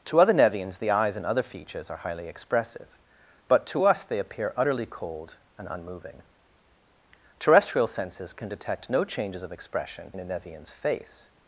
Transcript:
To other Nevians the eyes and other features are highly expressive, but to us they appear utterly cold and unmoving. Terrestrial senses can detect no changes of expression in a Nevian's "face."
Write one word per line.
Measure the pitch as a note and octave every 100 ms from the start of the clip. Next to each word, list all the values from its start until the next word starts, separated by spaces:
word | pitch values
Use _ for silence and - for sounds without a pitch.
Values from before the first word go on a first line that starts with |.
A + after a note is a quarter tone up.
To | - D#3
other | F#3+
Nevians | F3+ A2+ G2+ F#2+ F#2
the | G#2+
eyes | G#2 G#2+ G2
and |
other | F2 A#2+
features | B2 F2+ D#2 E2+ D2+
are | E2
highly | F2 E2+ E2+
expressive, | - - A#2 A2+ - - _ _ _ - _ _
but | B2+ -
to | E3+
us | G3 F3+
they | - G#2+
appear | F#2+ - G#2 -
utterly | C#3 B2+
cold | A2 - F2 D#2 E2 - _ -
and | F#2
unmoving. | F2+ F2 F2+ D#2+ B1+ - _ _ _ _ _ _ _ _ _ _ _
Terrestrial | - E3+ - C#3 A2+
senses | - F#2 - F2+
can | - G#2+
detect | G2 - F#2+ -
no | C3
changes | G3 - G#2 F#2
of | F2+
expression | F2 - F2 D2 - E2+
in | F#2+
a |
Nevian's | F2+ F2+ F2 D#2 -
"face." | - D3+ A2+ - - - _